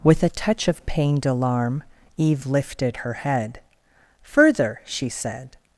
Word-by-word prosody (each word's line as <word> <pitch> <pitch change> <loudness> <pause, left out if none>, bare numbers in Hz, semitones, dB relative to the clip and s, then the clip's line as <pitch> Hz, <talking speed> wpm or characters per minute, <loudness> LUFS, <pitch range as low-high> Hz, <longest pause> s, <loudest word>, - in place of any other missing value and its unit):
With 160 +1 +6
a 175 - +5
touch 215 +6 -1
of 175 - 0
pained 145 -2 0
alarm, 125 +1 0 0.3
Eve 155 -3 +1
lifted 135 -2 -2
her 120 - -6
head. 125 -2 -3 0.6
"Further?" 300 +1 +4
she 130 - -4
said. 120 +2 -8
140 Hz, 135 wpm, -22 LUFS, 125-155 Hz, 0.6 s, With